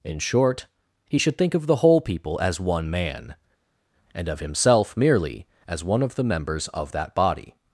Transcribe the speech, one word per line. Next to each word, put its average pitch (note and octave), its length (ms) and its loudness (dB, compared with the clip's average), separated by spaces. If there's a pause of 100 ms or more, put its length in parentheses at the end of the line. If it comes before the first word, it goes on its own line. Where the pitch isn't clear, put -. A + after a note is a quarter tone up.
In D#2 160 -8
short, B2+ 480 0 (400)
he D3 100 -2
should D3 200 0
think F3+ 160 0
of D#3 140 -2
the D3+ 100 4
whole E3 240 6
people E2+ 400 -6
as F2+ 180 0
one E2+ 300 0
man, D#2 460 -4 (800)
and E2+ 140 -6
of D#2 120 -6
himself G#2+ 560 2
merely G2 500 0 (220)
as E2 160 -6
one G#2 180 0
of B2+ 140 -4
the C3 80 -2
members D#2+ 440 -4
of D2+ 240 -8
that D#2 220 -6
body. F2+ 400 0 (200)